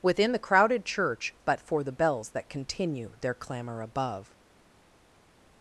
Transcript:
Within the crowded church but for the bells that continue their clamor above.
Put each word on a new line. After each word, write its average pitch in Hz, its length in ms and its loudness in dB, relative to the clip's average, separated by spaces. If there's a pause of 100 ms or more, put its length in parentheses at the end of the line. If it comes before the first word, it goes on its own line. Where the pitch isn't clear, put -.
Within 202 280 4
the 233 80 0
crowded 208 440 4
church - 540 -2
but - 220 0
for 151 240 -2
the 135 80 -4
bells 135 380 0
that - 180 -6
continue 139 720 -6
their 127 140 -2
clamor 120 480 -8
above. 110 520 -6 (1300)